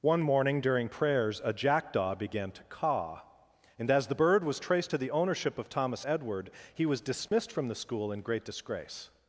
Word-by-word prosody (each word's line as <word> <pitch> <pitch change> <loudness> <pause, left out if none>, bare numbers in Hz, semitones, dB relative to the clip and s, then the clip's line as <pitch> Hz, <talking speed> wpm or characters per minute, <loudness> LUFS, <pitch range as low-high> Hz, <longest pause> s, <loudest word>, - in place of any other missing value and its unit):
One 160 +3 +4
morning 140 -1 +3
during 125 -3 +2
prayers 125 -6 +1
a 110 - 0
jackdaw 125 -7 +1
began 105 -2 -5
to - - -18
caw, - - -1 0.6
and 115 +3 0
as 140 0 +4
the 140 - -2
bird 170 +6 +5
was 140 -2 -1
traced 180 0 0
to 155 - +2
the 130 - -4
ownership 170 +3 0
of - - -7
Thomas 130 -2 -2
Edward, 115 -11 -3 0.2
he 160 - 0
was 140 -4 +1
dismissed 210 - -1
from 155 - -3
the 110 - -4
school 105 -3 -4
in 100 - -6
great 115 +1 -3
disgrace. - - -8
135 Hz, 195 wpm, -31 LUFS, 110-155 Hz, 0.6 s, bird